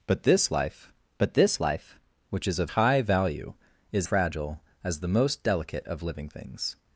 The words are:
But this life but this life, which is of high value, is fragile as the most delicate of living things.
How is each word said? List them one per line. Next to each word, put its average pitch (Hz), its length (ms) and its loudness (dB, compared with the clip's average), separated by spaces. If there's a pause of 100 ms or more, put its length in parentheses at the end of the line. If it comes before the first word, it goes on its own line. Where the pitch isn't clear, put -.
But 147 160 0
this 180 280 4
life - 400 -4 (280)
but - 160 2
this 175 260 4
life, - 380 -2 (320)
which 98 180 -2
is 90 120 -2
of 85 120 0
high 127 340 2
value, 92 520 0 (380)
is 95 160 -2
fragile 76 580 -2 (240)
as 82 160 -4
the 87 80 -4
most 123 340 0
delicate 82 440 -2
of 82 160 -6
living 78 260 -6
things. - 480 -10 (180)